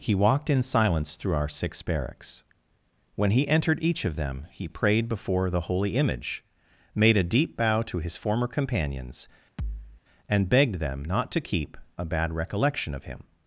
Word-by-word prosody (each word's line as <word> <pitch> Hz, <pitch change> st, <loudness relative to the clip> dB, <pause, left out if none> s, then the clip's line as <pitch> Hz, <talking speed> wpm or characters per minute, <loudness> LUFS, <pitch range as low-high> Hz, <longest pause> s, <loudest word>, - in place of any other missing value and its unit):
He 105 Hz, -, +2 dB
walked 115 Hz, +11 st, +3 dB
in 135 Hz, -3 st, +4 dB
silence 100 Hz, -, +3 dB
through 95 Hz, -4 st, -2 dB
our 75 Hz, 0 st, 0 dB
six 75 Hz, -, 0 dB
barracks. -, -, -4 dB, 0.7 s
When 105 Hz, 0 st, +1 dB
he 130 Hz, +8 st, +3 dB
entered 160 Hz, +1 st, +3 dB
each 165 Hz, 0 st, +1 dB
of 85 Hz, -, -2 dB
them 70 Hz, -1 st, -5 dB
he 95 Hz, +1 st, -9 dB
prayed 110 Hz, +6 st, +2 dB
before 95 Hz, -5 st, -1 dB
the 90 Hz, 0 st, 0 dB
holy 95 Hz, +4 st, -1 dB
image, -, -, -1 dB, 0.5 s
made 110 Hz, +1 st, +6 dB
a 95 Hz, -, +4 dB
deep 120 Hz, -, +1 dB
bow 110 Hz, -1 st, +2 dB
to 90 Hz, -, -5 dB
his 85 Hz, +1 st, -3 dB
former 115 Hz, +3 st, 0 dB
companions, 75 Hz, -, -3 dB, 1.0 s
and 100 Hz, -3 st, +2 dB
begged 125 Hz, -, +5 dB
them 70 Hz, -2 st, -4 dB
not 100 Hz, +11 st, -1 dB
to 170 Hz, -, +1 dB
keep 85 Hz, -, -4 dB, 0.2 s
a 90 Hz, -, -5 dB
bad 80 Hz, 0 st, -1 dB
recollection 100 Hz, -, -1 dB
of 70 Hz, -1 st, -8 dB
him. -, -, -12 dB
100 Hz, 175 wpm, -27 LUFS, 80-120 Hz, 1.0 s, made